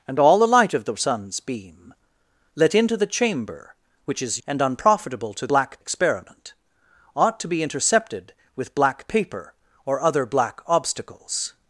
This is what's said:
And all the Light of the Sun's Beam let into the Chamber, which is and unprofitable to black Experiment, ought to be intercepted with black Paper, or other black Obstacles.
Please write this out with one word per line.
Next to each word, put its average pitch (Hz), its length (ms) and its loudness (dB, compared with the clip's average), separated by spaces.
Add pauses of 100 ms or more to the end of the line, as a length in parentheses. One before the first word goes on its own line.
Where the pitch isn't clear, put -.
And 139 120 -4
all 156 200 8
the 226 80 6
Light 233 260 4
of 120 120 -2
the 113 100 -4
Sun's 104 440 -4
Beam 95 540 -12 (600)
let 156 200 2
into 226 220 2
the 202 100 0
Chamber, 135 680 -4 (300)
which 139 160 -6
is 120 240 -6
and 143 160 -4
unprofitable 127 720 0
to - 140 -8
black 139 340 0
Experiment, - 760 -4 (640)
ought 214 240 0
to 185 80 -10
be 165 160 -2
intercepted 143 680 -2 (220)
with - 180 -8
black 139 340 0
Paper, 175 460 -4 (320)
or 135 160 -2
other 147 240 2
black 117 400 0
Obstacles. - 920 -4 (140)